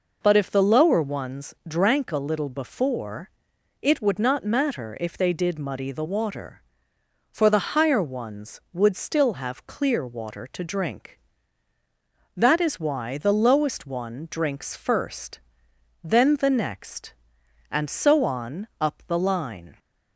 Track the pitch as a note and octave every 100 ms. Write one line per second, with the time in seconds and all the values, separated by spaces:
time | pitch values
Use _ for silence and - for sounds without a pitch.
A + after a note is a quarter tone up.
0 | _ _ G#3 G#3 F#3+ G3 G3 A3+ E4+ G3
1 | C#3 C#3+ B2+ C3+ - - E3 D#3 G3+ C#4+
2 | - D3 C#3+ D#3 C#3+ B2+ B2+ - C4+ G#3
3 | G#2 A2 F#3+ _ _ _ _ _ C#4 D4+
4 | G#3 F#3 A#3 C#4+ G#3 A#3 G#3 D3+ A2 G#2
5 | E3+ - F3+ E3 F3+ D3+ C#3 C3+ C3+ C3
6 | D#3 G3+ A3 C3+ F#2 - _ _ _ _
7 | _ _ _ - G#3+ G#3 - D4+ D#4+ C4
8 | D3+ B2+ A2+ G#2 G#2 - _ E3+ G#3 F#3+
9 | - D4+ C4+ C#3 B2+ B2+ - - C#4 A3
10 | B2+ A#2+ A2 G#2+ A#2+ - F3 G3 E3 F#2+
11 | - _ _ _ _ _ _ _ _ _
12 | _ _ _ - A#3 E4+ E4+ - D#3 C3+
13 | A#2 C#3+ G3+ G#3 A3+ C#4+ D4 - C3 B2+
14 | A#2 A#2+ D#3+ E3 D#3 C#3 - - - G#3+
15 | - - - - _ _ _ _ _ _
16 | D#3+ A3+ C4+ D4 C#4 C4 D3 F#2+ - -
17 | - _ _ _ _ _ _ D3 D3+ -
18 | D4 D4+ F#3+ B2+ A#2 D#3 A3 _ D#3 _
19 | - E3+ F#3+ F#3 C3+ F#2+ E2+ - _ _
20 | _